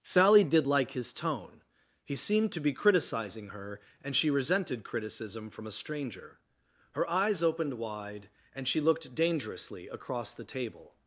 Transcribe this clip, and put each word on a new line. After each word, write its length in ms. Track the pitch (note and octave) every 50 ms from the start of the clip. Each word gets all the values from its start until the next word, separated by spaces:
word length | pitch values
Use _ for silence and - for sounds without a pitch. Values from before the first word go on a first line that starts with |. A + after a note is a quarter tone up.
| _
Sally 400 | - - F3+ F#3 G3+ G#3+ G#3 F#3+
did 240 | C#3 D3+ D#3+ C#3
like 260 | C3+ C#3+ C#3 B2+ -
his 200 | - C3 A#2 -
tone. 500 | - - - E3 D3 G#2+ F2+ E2+ - A2+ _ _ _ _ _ _ _ _ _
He 120 | - -
seemed 360 | - - - G#3 G#3+ A3 G#3+
to 80 | - F3
be 120 | D3 D3
criticizing 760 | C#3 - - G#3 F#3+ F3 - - C#3 A2+ A2 G2+ G#2 A2 G#2
her, 340 | G2 G2 G#2 G2 G2+ G2+ G2 - - _ _
and 140 | - C#3 C3+
she 140 | - - D3+
resented 540 | C#3 C#3+ C3 - F3+ G3+ F3+ - C3 A2+ G#2+
criticism 680 | - - A#2 G#2+ G#2+ - - A2+ G#2 F#2 A2+ G#2+ G#2+
from 180 | - - G#2+
a 40 | A2
stranger. 680 | - - - - D3+ D3 C#3+ B2 G2 F#2 D#2 D2 - _ _ _ _ _ _ _ _ _ _ _
Her 180 | _ D#3 E3+ E3+
eyes 340 | E3+ F#3 G3 A3 G3+ E3 E3+
opened 320 | E3 D3+ D#3+ D#3+ C#3+ C3
wide 540 | A2 A2+ A2 G#2+ G#2 G#2 G#2 G#2 G#2 G2 - _ _ _ _ _
and 100 | C3+ C3
she 120 | - - D#3
looked 340 | D3 D#3 D#3 - - C3+ B2+
dangerously 760 | D3+ E3 E3+ E3+ D3+ G#2+ G#2+ F#2+ F2 - - G#2 F#2 F2
across 460 | - A#2+ - - - C3 A#2+ A#2 - -
the 100 | - A2+
table. 520 | - - C3 B2+ A2 F2 D#2+ D#2+ - _ _ _